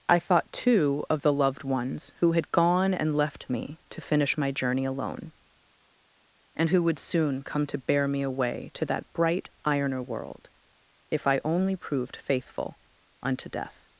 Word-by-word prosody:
I 175 - +7
thought, 175 0 +2
too, 150 - +3
of 155 -2 +1
the 150 0 +4
loved 140 -1 +1
ones 135 +1 -3
who 170 -1 +4
had 165 -1 0
gone 180 +3 +4
and 155 -4 0
left 150 0 -1
me 140 +4 -4
to - - -7
finish 150 -1 +2
my 140 -2 +1
journey 130 0 0
alone, 135 0 -5 1.2
and 165 0 +1
who 180 -2 +5
would 165 -3 +1
soon 145 -5 +1
come 150 +1 -2
to 145 - -3
bear 140 +2 +1
me 140 0 -1
away 130 -2 -2
to - - -1
that - - -4
bright 170 +2 +1 0.2
ironer 140 -3 +1
world, 125 - -8 0.6
if - - -2
I 135 -1 +4
only 185 +5 +1
proved 135 -8 -4
faithful 130 -2 -4 0.4
unto 130 0 -3
death. - - -8
145 Hz, 165 wpm, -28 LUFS, 135-165 Hz, 1.2 s, I